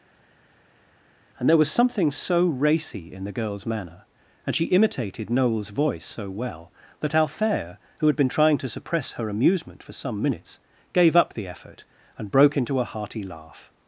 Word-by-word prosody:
And 125 - +1
there 165 - +7
was 150 -1 +3
something 225 - +2
so 175 +4 +1
racy 150 - 0
in 95 +1 -9
the 100 - -6
girl's 105 -3 -5
manner, 95 -6 -6 0.4
and - - -2
she 165 - +2
imitated 125 - +1
Noel's 120 -4 +1
voice 120 - -1
so 100 -4 -8
well, 95 -5 -7 0.3
that 150 0 -3
Althea, 155 - 0 0.2
who 155 - 0
had 150 -3 +4
been 140 -3 +3
trying 155 +2 +4
to 130 - -6
suppress 165 +4 -3
her 110 -3 -5
amusement 160 - 0
for - - -15
some - - -5
minutes, - - -3 0.3
gave 175 -2 +5
up 170 - +5
the 105 -5 -6
effort, 90 - -14 0.3
and 105 -3 -8
broke 145 +2 +6
into 135 0 0
a - - +1
hearty 110 -1 -7
laugh. 80 -4 -14
125 Hz, 175 wpm, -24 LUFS, 105-155 Hz, 0.4 s, there